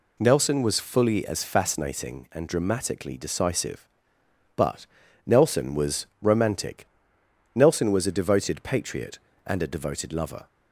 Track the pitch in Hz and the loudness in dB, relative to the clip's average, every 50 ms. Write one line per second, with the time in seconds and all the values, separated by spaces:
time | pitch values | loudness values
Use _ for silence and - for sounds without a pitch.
0 | _ _ _ _ 110 120 131 147 - - 143 143 123 110 98 - - - - 127 | _ _ _ _ 6 6 6 6 4 0 0 2 0 0 0 -2 -6 0 2 2
1 | 123 117 110 95 - - 80 - - - - 104 90 - - - 73 69 65 - | 4 4 2 0 -2 -4 -6 -6 -6 0 0 0 0 0 -4 -4 -6 -6 -6 -8
2 | - 62 64 67 64 _ - 80 82 80 - 85 87 95 110 127 - - - - | -10 -10 -12 -14 -16 _ -10 -10 -8 -4 -4 -2 -2 -2 -4 -4 -4 -8 -8 -8
3 | - 71 65 64 78 80 - - 92 87 87 - - - - - _ _ _ _ | -8 -12 -10 -10 -10 -10 -4 -2 -2 -2 -2 -2 -6 -6 -10 -12 _ _ _ _
4 | _ _ _ _ _ _ _ _ _ _ _ - - 64 - - - _ _ _ | _ _ _ _ _ _ _ _ _ _ _ 0 0 0 0 -10 -20 _ _ _
5 | _ _ _ _ _ - 113 127 156 147 - - 64 65 71 73 73 73 71 - | _ _ _ _ _ 4 6 6 6 6 2 -4 -4 -4 -2 -2 -2 -2 -2 -6
6 | - _ _ _ - 107 107 113 117 110 101 - - - - - - _ _ _ | -8 _ _ _ 2 2 4 4 2 0 0 -4 -6 -10 -12 -14 -20 _ _ _
7 | _ _ _ _ _ _ _ _ _ _ _ 113 135 160 156 - 131 107 98 95 | _ _ _ _ _ _ _ _ _ _ _ 6 6 6 6 4 0 2 2 2
8 | 87 98 85 98 90 98 101 101 - - 80 69 _ - 135 123 - - - 69 | 0 0 -2 0 2 2 2 2 2 -2 -6 -6 _ -4 -4 -4 -4 -4 -8 -8
9 | 57 - - - _ _ _ _ _ - 98 92 82 69 67 78 71 71 71 - | -8 -10 -14 -20 _ _ _ _ _ -6 -4 -4 -4 -4 -6 -6 -6 -6 -6 -6
10 | - - 76 80 80 76 - - - _ _ _ _ _ | -8 -6 -4 -4 -4 -4 -8 -16 -16 _ _ _ _ _